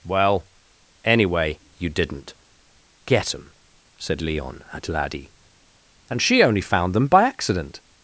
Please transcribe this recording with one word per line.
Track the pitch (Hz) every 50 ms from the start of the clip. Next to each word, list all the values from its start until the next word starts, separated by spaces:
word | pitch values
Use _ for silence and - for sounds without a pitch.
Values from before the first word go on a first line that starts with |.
| _
"Well, | 87 92 95 98 98 101 92 - _ _ _ _ _ _ _ _ _ _ _ -
anyway, | 110 117 117 104 90 87 85 80 78 76 - _ _ _
you | - 90 80
didn't | 76 - 87 78 73 69 - - - _ _ _ _ _ _ _ _ _ _ _ _ _ _
get | - 131 104 - - -
'em," | 71 71 73 _ _ _ _ _ _ _ _ _ _
said | - - - 73
Leon | 82 80 78 73 65 65 - - - - -
at | 76 - -
Laddie. | 82 76 71 73 78 71 69 - _ _ _ _ _ _ _ _ _ _ _ _ _ _ _ _
"And | 135 120
she | - - 247 254 196
only | 131 107 98
found | 90 - - 90 87 92 90
them | 110 135
by | 139 175 190 220
accident!" | 262 - - - - 101 90 73 67 - - _ _ _ _